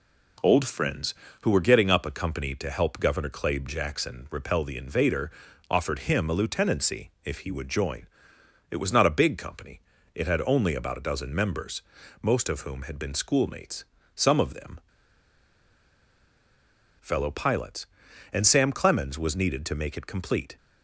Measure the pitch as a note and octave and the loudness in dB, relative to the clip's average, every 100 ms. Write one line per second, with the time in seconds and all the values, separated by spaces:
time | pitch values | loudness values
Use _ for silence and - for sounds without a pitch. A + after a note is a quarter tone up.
0 | _ _ _ - F2 B2+ C3+ - D2 C2+ | _ _ _ 2 6 6 6 -2 -4 -2
1 | D2 - - - A2+ G2 F2 A#2+ F#2+ F2+ | -8 -8 -20 -4 4 4 8 8 8 4
2 | - - F2 D2+ C#2 C2+ C#2+ - E2 - | 2 -4 -4 -2 -6 -6 -6 0 0 2
3 | D2+ D2 C#2+ - D2+ C#2 C2 D#2 D2 C#2 | 0 0 -4 -4 -2 -2 -4 -6 -6 -6
4 | - A#1+ C2 D2 - F2 C#2+ B1+ C2 G2 | -8 -10 -10 -10 -2 -2 -2 -8 -4 0
5 | C#3 C#2+ D#2 - - - _ F2+ E2 D2+ | 2 0 -6 -12 -20 -20 _ -2 0 -4
6 | - D3 D#2+ F2 A2 - G3+ D2+ - A1 | 0 0 2 0 0 0 0 0 -2 -6
7 | - _ - - F#2+ F2+ C2+ G#2 F2+ A#1 | -12 _ -10 -10 -8 -8 -4 -2 -2 -4
8 | - _ - _ _ _ _ D#2 G2 A#2+ | -12 _ -20 _ _ _ _ -6 2 4
9 | F2+ D2+ D#3 F#2+ - - - B1+ _ _ | 4 6 2 0 -10 -12 -18 -20 _ _
10 | _ - D#2+ E2 - C#3 F#2 C2+ B1 B1 | _ -6 -2 0 2 2 2 0 -4 -6
11 | D2+ C#2 C2 D#2+ G#2 D2 - - _ - | -4 -4 -4 -2 -2 -2 -8 -14 _ -20
12 | - - G#2+ B2 - C#2+ - C2 C2+ C#2 | -20 -6 0 2 0 -4 -6 -10 -10 -10
13 | C#2 C2+ - C#3 A#2 - - - - _ | -8 -8 -2 0 0 -4 -12 -14 -14 _
14 | _ - - D3 D2 - - D2+ _ _ | _ 0 2 4 2 -2 -14 -18 _ _
15 | _ _ _ _ _ _ _ _ _ _ | _ _ _ _ _ _ _ _ _ _
16 | _ _ _ _ _ _ _ _ _ _ | _ _ _ _ _ _ _ _ _ _
17 | - D#2+ D2 - C#3 A2+ - - - _ | -4 -2 -2 -2 0 0 -4 -12 -16 _
18 | - - - G#2+ A2 C#3+ C3+ - G3 C3+ | -20 -20 -4 0 4 4 4 4 2 2
19 | C2+ C#2 D#2+ E2 F#2 C2+ D#2 D2 D2+ - | -2 -2 -2 0 0 -2 -4 -4 -4 -6
20 | - F#2+ - G#2+ - - _ _ | -8 -8 -2 -2 -4 -18 _ _